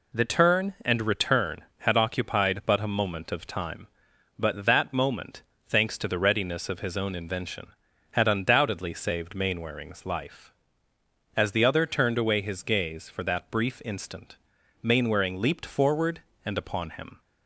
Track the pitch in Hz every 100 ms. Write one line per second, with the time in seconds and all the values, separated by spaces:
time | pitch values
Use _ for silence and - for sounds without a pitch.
0 | _ 113 117 - 170 180 196 - - 117
1 | 110 101 - 131 87 82 - _ - 113
2 | 110 - 117 107 98 95 - 101 104 101
3 | 98 82 80 87 - - 85 82 92 _
4 | _ _ _ - 107 92 104 127 - 131
5 | 135 110 - - _ _ _ 107 110 -
6 | 98 92 98 104 92 85 - 90 95 95
7 | 98 90 85 90 90 - - _ _ _
8 | _ - 110 98 92 123 147 82 90 82
9 | - 85 82 95 95 87 80 73 73 92
10 | 92 85 71 - - _ _ _ _ _
11 | _ _ _ - 104 113 117 151 160 -
12 | 120 117 110 107 101 95 - 107 82 80
13 | - - 92 90 - 113 120 - - 98
14 | - 95 - - _ _ _ _ 113 123
15 | 120 107 92 92 120 170 - - 139 151
16 | 165 165 _ _ - 95 - 92 82 -
17 | - - _ _